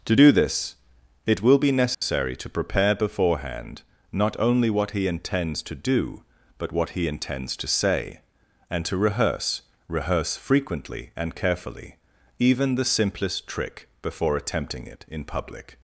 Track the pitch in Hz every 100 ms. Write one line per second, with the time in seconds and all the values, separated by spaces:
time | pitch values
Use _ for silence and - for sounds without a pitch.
0 | - 117 143 95 73 - - - _ _
1 | _ _ - 107 110 139 143 131 123 -
2 | - 73 65 64 - - - - 101 104
3 | 107 - 90 78 69 58 55 - _ _
4 | _ 92 107 - 117 123 117 104 104 104
5 | 95 85 - 92 82 73 - 73 127 131
6 | 65 52 _ _ _ _ 82 82 82 92
7 | 82 73 - 67 65 - 76 - 98 80
8 | 50 50 _ _ _ _ _ 87 85 95
9 | 104 98 104 52 - - _ _ - 80
10 | 80 87 78 - - 139 139 76 - 58
11 | 58 - 82 - 95 90 - - - -
12 | _ _ _ _ 123 123 135 127 127 -
13 | 101 - 95 - - - 65 - - _
14 | 82 - 80 73 - 82 73 64 55 55
15 | - 78 71 64 - 57 - - _